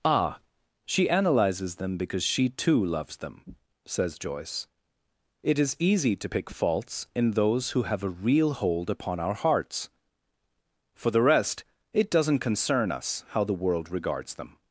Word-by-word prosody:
"Ah, - - +2 0.5
she 185 - +2
analyzes 100 - +2
them 95 0 -5
because 90 0 -3
she 130 -1 +3
too 130 -1 +2
loves 80 -4 -4
them," - - -13 0.3
says - - -2
Joyce. 70 +1 -6 0.8
"It 150 -1 +2
is 145 -2 +3
easy 170 - +3
to - - -7
pick - - -4
faults - - -2
in 120 -2 +2
those 110 +4 +2
who 125 - +1
have 105 -3 -3
a 100 - -1
real 130 - +2
hold 85 -10 -2
upon 90 -2 -4
our 95 +5 -1
hearts. 100 - 0 1.0
For 115 - -2
the 115 +1 +4
rest 145 +6 +4 0.3
it 215 -1 +2
doesn't 155 -4 +4
concern 110 -5 +2
us - - -3
how 105 - 0
the 100 0 -1
world 90 -3 -1
regards 90 -1 -4
them." - - -13
110 Hz, 160 wpm, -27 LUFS, 90-145 Hz, 1.0 s, the